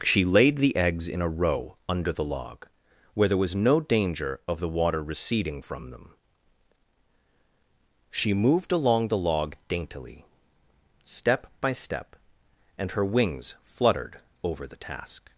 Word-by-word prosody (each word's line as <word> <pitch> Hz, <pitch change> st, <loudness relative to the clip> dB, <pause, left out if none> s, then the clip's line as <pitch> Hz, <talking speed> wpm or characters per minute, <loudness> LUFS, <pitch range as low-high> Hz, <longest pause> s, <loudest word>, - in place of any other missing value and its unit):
She 95 Hz, -3 st, +5 dB
laid 120 Hz, +11 st, +7 dB
the 140 Hz, 0 st, +3 dB
eggs 85 Hz, -1 st, +1 dB
in 90 Hz, +1 st, -4 dB
a 85 Hz, -, 0 dB
row 85 Hz, +2 st, -1 dB
under 90 Hz, -1 st, -1 dB
the 80 Hz, -, -3 dB
log, 70 Hz, -2 st, -8 dB, 0.5 s
where 105 Hz, -1 st, +4 dB
there 100 Hz, -1 st, +2 dB
was 95 Hz, -1 st, 0 dB
no 125 Hz, +10 st, +5 dB
danger 90 Hz, -, 0 dB
of 85 Hz, -2 st, -3 dB
the 85 Hz, -1 st, -3 dB
water 85 Hz, -1 st, 0 dB
receding 80 Hz, -, -2 dB
from 65 Hz, -1 st, -11 dB
them. -, -, -19 dB, 2.0 s
She 105 Hz, -2 st, +1 dB
moved 135 Hz, -, +3 dB
along 120 Hz, -10 st, +3 dB
the 110 Hz, 0 st, +1 dB
log 80 Hz, -5 st, -1 dB
daintily, 85 Hz, -3 st, -7 dB, 0.8 s
step -, -, 0 dB
by -, -, +1 dB
step, -, -, -7 dB, 0.6 s
and 95 Hz, -2 st, -5 dB
her 100 Hz, -2 st, +1 dB
wings 95 Hz, -, 0 dB
fluttered -, -, 0 dB, 0.2 s
over -, -, -5 dB
the -, -, -18 dB
task. -, -, -7 dB
90 Hz, 145 wpm, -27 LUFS, 80-110 Hz, 2.0 s, laid